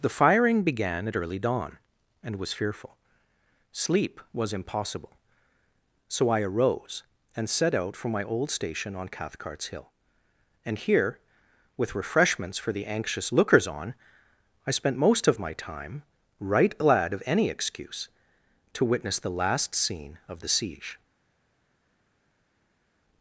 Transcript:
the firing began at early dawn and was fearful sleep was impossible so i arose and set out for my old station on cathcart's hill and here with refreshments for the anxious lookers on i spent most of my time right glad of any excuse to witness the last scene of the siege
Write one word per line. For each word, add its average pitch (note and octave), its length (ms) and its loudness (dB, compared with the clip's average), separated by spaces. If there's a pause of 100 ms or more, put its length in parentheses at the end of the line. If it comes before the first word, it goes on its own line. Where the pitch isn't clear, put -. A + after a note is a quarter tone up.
the A#2+ 80 0
firing A3 540 6
began G#2 440 0
at A2 80 -6
early F2 220 -2
dawn A2 400 -4 (460)
and G#2+ 140 -8
was F#2+ 160 -6
fearful - 440 -6 (720)
sleep - 480 0 (140)
was A2 180 -2
impossible G2+ 680 -6 (880)
so - 220 2
i A2 120 4
arose G#2 640 0 (320)
and A2+ 120 -4
set E3 280 0
out F#2+ 200 -2
for - 140 -6
my G#2 140 -2
old A2+ 260 -2
station F#2+ 460 -6
on F#2 140 -8
cathcart's - 580 -10
hill - 240 -12 (760)
and G#2+ 140 -4
here B2 400 2 (580)
with A#2+ 160 0
refreshments G2 640 2
for - 160 -4
the G2 140 -4
anxious G#2+ 440 -4
lookers C#3+ 360 6
on D#2+ 260 -8 (720)
i C3+ 60 -4
spent C3 260 0
most G3 300 4
of C#3 100 4
my E2+ 160 -6
time D#2 480 -10 (380)
right G#2+ 360 2
glad G#2 380 4
of G2 140 -8
any D#3 240 0
excuse - 580 -10 (640)
to - 100 0
witness A#2 360 0
the G#2+ 100 -6
last F#2 460 -2
scene D#2 420 -4 (100)
of F2+ 120 -14
the - 100 -8
siege - 480 -4 (2250)